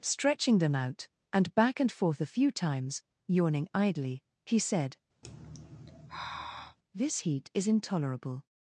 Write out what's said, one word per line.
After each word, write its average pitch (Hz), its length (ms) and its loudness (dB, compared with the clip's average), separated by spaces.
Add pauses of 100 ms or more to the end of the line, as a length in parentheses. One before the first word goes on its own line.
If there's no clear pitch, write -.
Stretching 277 540 2
them 156 180 4
out, 127 320 -4 (240)
and 196 220 4
back 240 260 4
and 262 120 2
forth 165 300 0
a 156 40 2
few 269 260 0
times, 135 520 -4 (240)
yawning 165 460 2
idly, 151 500 0 (220)
he 233 120 2
said, 147 400 0 (2000)
"This 254 260 -4
heat 139 360 -2
is 196 140 -2
intolerable!" 143 760 -2 (180)